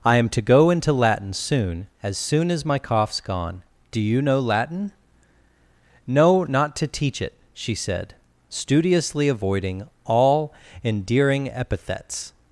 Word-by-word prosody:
I 115 0 +6
am 120 -1 +3
to 120 - -1
go 135 +9 +7
into 160 -3 +2
Latin 110 -6 +1
soon 95 - -2 0.2
as 100 -1 -5
soon 155 +3 0
as 170 -4 -2
my 140 -2 0
cough's 110 -4 0
gone. 90 -1 -7 0.3
Do 110 - -2
you 110 +4 +1
know 135 -1 +2
Latin?" 165 - -2 1.1
"No 170 +7 +5
not 150 0 0
to 155 - -2
teach 140 -1 -3
it," - - -8
she - - -5
said, - - -5 0.3
studiously 155 -1 +1
avoiding 95 -5 -2 0.2
all 140 +6 +3 0.3
endearing 130 +6 +1
epithets. 125 -1 -7
130 Hz, 140 wpm, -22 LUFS, 110-150 Hz, 1.1 s, go